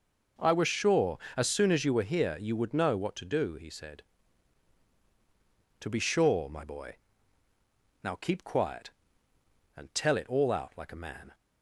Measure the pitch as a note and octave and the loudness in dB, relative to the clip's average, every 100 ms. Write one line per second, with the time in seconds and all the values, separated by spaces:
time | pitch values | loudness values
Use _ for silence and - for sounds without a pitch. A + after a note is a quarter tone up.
0 | _ _ _ - D#3+ E3+ E3 - G3+ F#3 | _ _ _ 0 2 4 2 2 4 4
1 | F#2 D#2+ - - B2 - G3+ D#3+ C#3+ A#2 | 2 -2 -6 -2 0 4 4 4 4 2
2 | G2+ E3+ G#2+ D#2 G#2+ A2+ A#2 D3 E3 G#2 | 2 0 0 0 -4 -2 0 2 2 2
3 | G2+ - F#2 D3 A2 D2+ D#2 - D#2 D2 | -2 -6 -4 -2 -2 -6 -12 -14 -14 -16
4 | _ _ _ _ _ _ _ _ _ _ | _ _ _ _ _ _ _ _ _ _
5 | _ _ _ _ _ _ _ _ A2+ A2+ | _ _ _ _ _ _ _ _ -4 -2
6 | - - D#3+ F#2+ C#2+ D#2 D2 C#2+ C2+ - | 0 4 4 4 -2 -10 -10 -12 -12 -16
7 | _ _ _ _ _ _ _ _ _ _ | _ _ _ _ _ _ _ _ _ _
8 | G2+ F#2 - F3+ - C3+ E2+ B1 - _ | -8 -4 -4 -4 -2 -2 0 -4 -14 _
9 | _ _ _ _ _ _ _ - C#2+ - | _ _ _ _ _ _ _ -18 -8 -2
10 | D3+ A#2+ - C3 C#3 F#2 C2+ - D#2 D#2+ | 2 0 0 2 2 0 -4 -12 -12 -10
11 | E2 C2 C2+ _ _ _ | -10 -12 -18 _ _ _